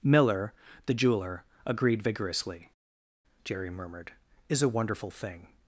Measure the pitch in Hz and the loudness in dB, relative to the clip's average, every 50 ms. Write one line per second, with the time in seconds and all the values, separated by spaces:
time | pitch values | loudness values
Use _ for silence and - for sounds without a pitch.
0 | - 139 143 151 139 117 101 95 101 110 - _ - - - - _ - 127 117 | 6 6 6 8 6 6 4 0 -2 -6 -8 _ -20 -20 -20 -10 _ -4 0 2
1 | 131 123 117 101 92 90 90 87 - _ _ _ - - 120 110 131 120 117 110 | 4 4 4 2 -2 -6 -10 -10 -12 _ _ _ -6 -4 -2 2 2 2 2 2
2 | 101 117 104 - 107 90 85 - - 98 87 85 85 - _ _ _ _ _ _ | 0 -4 -2 -2 -4 -4 -4 -4 -6 -6 -10 -12 -16 -20 _ _ _ _ _ _
3 | _ _ _ _ _ _ _ _ _ - 104 95 92 90 90 92 90 85 85 87 | _ _ _ _ _ _ _ _ _ -8 -6 -6 -6 -8 -8 -8 -10 -10 -12 -14
4 | 85 - - _ _ _ _ _ _ _ 160 127 143 131 110 117 113 107 104 - | -14 -16 -18 _ _ _ _ _ _ _ 0 2 2 2 2 0 -2 -2 -4 -6
5 | - 95 - - - 101 87 85 92 - _ _ _ | -6 -12 -10 -10 -12 -12 -12 -14 -20 -20 _ _ _